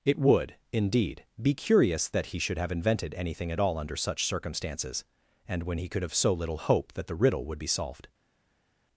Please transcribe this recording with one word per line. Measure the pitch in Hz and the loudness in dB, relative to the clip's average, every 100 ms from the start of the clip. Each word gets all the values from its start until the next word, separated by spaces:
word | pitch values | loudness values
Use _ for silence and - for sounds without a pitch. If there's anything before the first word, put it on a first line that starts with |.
It | 143 143 | 2 4
would, | 139 101 67 - _ | 6 6 2 -10 _
indeed, | 117 101 120 87 - _ - | 0 2 2 0 -4 _ -2
be | 123 | 0
curious | 135 - 220 110 80 - | 0 4 6 6 2 -2
that | 98 82 | -4 -4
he | 87 | -4
should | - 85 | -4 -2
have | 85 | -2
invented | 85 101 110 82 | 0 2 0 -2
anything | 87 87 80 85 | -4 -6 -4 -4
at | 85 | 0
all | 98 80 | 0 0
under | 76 | -4
such | 71 - 82 | -4 -4 -4
circumstances, | - 90 85 78 82 71 65 - - _ _ _ - | -4 -4 -4 -6 -6 -6 -6 -8 -12 _ _ _ -6
and | 87 | -4
when | 85 85 | -2 -4
he | 87 | -2
could | 101 | -4
have | 87 | -2
so | - 113 | 0 2
little | 87 82 78 | 2 -2 -4
hope | - 107 - | 2 0 0
that | - | -10
the | 90 | -6
riddle | 85 127 71 | 2 2 2
would | 69 78 | -4 -6
be | 78 | -4
solved. | - 71 64 - _ _ _ _ _ _ _ _ | -4 -6 -10 -20 _ _ _ _ _ _ _ _